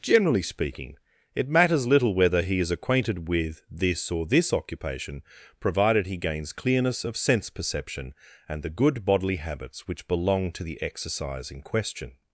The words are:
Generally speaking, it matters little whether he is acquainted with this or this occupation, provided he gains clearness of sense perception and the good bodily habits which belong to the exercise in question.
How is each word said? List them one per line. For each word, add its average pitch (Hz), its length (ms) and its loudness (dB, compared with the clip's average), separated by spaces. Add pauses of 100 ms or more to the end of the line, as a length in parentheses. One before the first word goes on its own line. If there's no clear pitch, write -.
Generally 185 420 4
speaking, 65 540 -6 (380)
it 127 120 0
matters 160 400 4
little 123 280 4
whether 90 260 6
he 92 180 0
is 85 120 0
acquainted 92 560 0
with 82 420 -2
this 87 420 -2
or 82 140 -2
this 131 260 2
occupation, 73 720 -6 (380)
provided 101 460 2
he 95 120 -6
gains 78 340 -4
clearness 127 540 0
of - 100 -4
sense - 340 0
perception 71 640 -6 (340)
and 76 160 -6
the 82 60 -4
good 117 360 0
bodily 95 300 2
habits 73 520 -10
which - 200 -8
belong 92 460 0
to 92 100 -8
the 82 180 -8
exercise 69 680 -8
in 69 100 -14
question. 71 520 -4 (200)